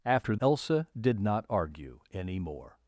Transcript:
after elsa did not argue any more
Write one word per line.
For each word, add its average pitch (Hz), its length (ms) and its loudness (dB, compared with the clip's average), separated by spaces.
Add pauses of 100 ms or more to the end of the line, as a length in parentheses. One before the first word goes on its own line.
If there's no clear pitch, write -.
after 120 360 2
elsa 151 480 2 (100)
did 117 220 2
not 107 280 0
argue 76 520 -4 (120)
any 92 260 -6
more 73 380 -8 (100)